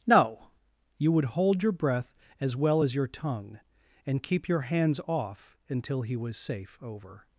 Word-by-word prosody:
No! - - +6 0.5
you 155 +2 +4
would 160 -3 +4
hold 185 - +2
your 220 - +4
breath 130 -8 -1 0.2
as 135 -3 -1
well 155 +3 +4
as 135 -4 +2
your 135 -2 0
tongue, 110 -7 -7 0.5
and 135 -1 -1
keep 180 0 -1
your 170 -4 +2
hands 160 +1 +1
off 125 -12 -4
until 130 0 -3
he 125 +2 -4
was 115 -1 -6
safe 95 0 -8
over. 105 -3 -14
135 Hz, 170 wpm, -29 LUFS, 115-160 Hz, 0.5 s, No